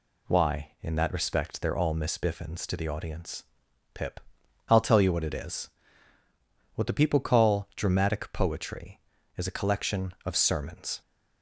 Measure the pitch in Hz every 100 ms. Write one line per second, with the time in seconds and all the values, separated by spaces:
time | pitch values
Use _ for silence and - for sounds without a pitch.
0 | _ _ - 92 80 73 71 _ - 78
1 | 82 90 - 80 76 - 82 64 85 80
2 | 78 - 87 - 80 87 - 78 80 76
3 | 82 78 85 - _ _ _ _ _ -
4 | - - - - _ _ - 113 - 110
5 | 95 85 78 67 87 - - _ _ _
6 | _ _ _ _ _ _ _ - 110 113
7 | 151 143 - 120 110 101 98 - 101 95
8 | 101 101 - - 92 78 - - - -
9 | _ _ _ - 87 - 101 101 - 98
10 | 92 - - - - 80 71 90 - -
11 | _ _ _ _